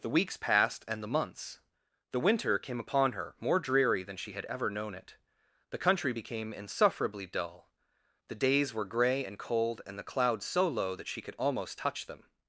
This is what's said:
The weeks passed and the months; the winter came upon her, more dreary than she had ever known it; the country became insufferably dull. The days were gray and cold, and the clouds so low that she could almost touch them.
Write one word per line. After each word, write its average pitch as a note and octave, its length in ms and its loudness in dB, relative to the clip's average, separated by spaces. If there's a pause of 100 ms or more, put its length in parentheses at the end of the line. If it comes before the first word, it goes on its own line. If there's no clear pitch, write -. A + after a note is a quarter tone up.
The A#2 80 -4
weeks F3 260 2
passed A2 520 2
and A2 160 -4
the A2 120 -2
months; - 440 -4 (520)
the B2+ 80 0
winter C3+ 380 2
came B2 220 -4
upon C3+ 320 2
her, E2+ 280 -6
more D#3 200 2
dreary C3 420 4
than F#2+ 160 -10
she - 160 -10
had G2 140 -6
ever B2 240 -2
known G#2 240 -4
it; - 240 -14 (540)
the C3 60 -6
country F3 360 2
became A2+ 420 -6
insufferably G#2 720 0
dull. F2 460 -6 (560)
The - 80 -8
days C3+ 400 4
were G#2+ 100 0
gray B2 400 2
and G2+ 140 -10
cold, A#2 480 0
and G2 100 -8
the G2+ 60 -8
clouds B2 420 0
so F3+ 240 2
low G2 260 0
that F2 120 -10
she - 160 -8
could - 160 -10
almost A#2+ 400 0
touch - 300 -4
them. D#2 220 -12 (200)